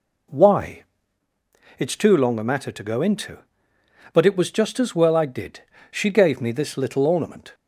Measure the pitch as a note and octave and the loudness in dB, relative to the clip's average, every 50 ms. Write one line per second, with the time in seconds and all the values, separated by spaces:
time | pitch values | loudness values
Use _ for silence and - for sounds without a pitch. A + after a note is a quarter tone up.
0 | _ _ _ _ _ _ - C3 F3+ G#3 G3 C3 E2 - F#2+ - _ _ _ _ | _ _ _ _ _ _ 2 4 6 6 6 2 -2 -8 -14 -18 _ _ _ _
1 | _ _ _ _ _ _ _ _ _ _ _ _ _ - - _ - B2+ - _ | _ _ _ _ _ _ _ _ _ _ _ _ _ -20 -8 _ -8 -8 -4 _
2 | - G#3+ G3 D3+ B2+ A#2+ A#2+ A2 G#2+ A#2 C#3 C3+ - A#2+ G#2 - G2 G#2 A2 A#2+ | 4 4 4 4 2 0 -2 -4 -4 -4 -4 -4 -6 -10 -14 -10 -8 -6 -4 -2
3 | D#3+ G#3 G3+ - - - D#2 - _ _ _ _ _ _ _ _ _ _ _ _ | -2 -2 -2 -4 -6 -14 -16 -20 _ _ _ _ _ _ _ _ _ _ _ _
4 | - - _ E3+ D3+ G3+ G3+ F3+ E3+ - - - A3 - - - B3+ - - E3+ | -20 0 _ 4 4 4 2 2 -4 -2 -2 -2 -2 -2 -2 -4 -4 -2 0 2
5 | E3 E3 D#3+ D#3+ D#3+ C#3 B2 A2+ F#2+ F#2 - - _ _ _ - - _ - - | 2 2 2 0 -2 -2 -6 -10 -10 -10 -14 -20 _ _ _ -20 -20 _ -10 -4
6 | - G#3 F#3 A3 F#3+ E3 C3 - - A#2 A#2 D3 D3 - - C3 C3 B2 - C3+ | -4 0 4 4 4 4 2 -2 -4 -4 -4 -4 -6 -6 -4 -6 -6 -2 0 0
7 | C#3 D#3 F3+ E3+ A#2+ - - - _ - - _ _ | 2 2 2 0 -2 -6 -10 -20 _ -20 -20 _ _